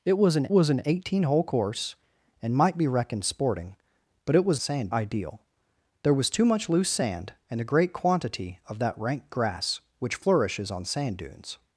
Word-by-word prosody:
It 190 Hz, +1 st, +3 dB
was 190 Hz, -5 st, +5 dB
an 145 Hz, -3 st, 0 dB
was 185 Hz, -6 st, +6 dB
an 135 Hz, -4 st, +1 dB
eighteen 180 Hz, +5 st, 0 dB
hole 155 Hz, +1 st, +3 dB
course, 115 Hz, -, -2 dB, 0.5 s
and 115 Hz, +1 st, -2 dB
might 175 Hz, +6 st, +4 dB
be 160 Hz, -4 st, +2 dB
reckoned 120 Hz, -5 st, -2 dB
sporting, 95 Hz, -7 st, -2 dB, 0.5 s
but 140 Hz, -, -1 dB
it 180 Hz, +2 st, +7 dB
was 175 Hz, -9 st, +1 dB
sand 135 Hz, -5 st, -3 dB
ideal. 110 Hz, -3 st, -4 dB, 0.6 s
There 145 Hz, -, +5 dB
was 135 Hz, -3 st, +2 dB
too 225 Hz, -, +2 dB
much 220 Hz, -5 st, +2 dB
loose 175 Hz, +2 st, +3 dB
sand, 95 Hz, -5 st, -2 dB, 0.2 s
and 115 Hz, -1 st, -5 dB
a -, -, -4 dB
great 165 Hz, +9 st, +3 dB
quantity 120 Hz, -, -2 dB
of 110 Hz, 0 st, -10 dB
that 120 Hz, -3 st, -2 dB
rank 125 Hz, +4 st, -5 dB
grass -, -, -1 dB, 0.2 s
which 125 Hz, -, -3 dB
flourishes 165 Hz, -, +1 dB
on 90 Hz, -, -7 dB
sand 115 Hz, +1 st, -3 dB
dunes. 85 Hz, -, -12 dB
135 Hz, 190 wpm, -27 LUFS, 110-175 Hz, 0.6 s, it